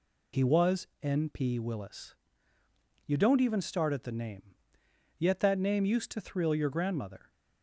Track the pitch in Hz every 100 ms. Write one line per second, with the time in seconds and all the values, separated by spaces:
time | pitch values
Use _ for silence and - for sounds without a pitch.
0 | _ _ _ 135 127 160 175 190 - _
1 | 143 143 156 - 127 120 113 110 101 -
2 | - _ _ _ _ _ _ _ _ _
3 | - 143 208 269 247 214 - 185 160 139
4 | - 113 117 98 98 _ _ _ _ _
5 | _ _ 170 185 196 196 190 208 196 233
6 | - 214 - 185 165 156 147 147 185 170
7 | 98 98 - _ _ _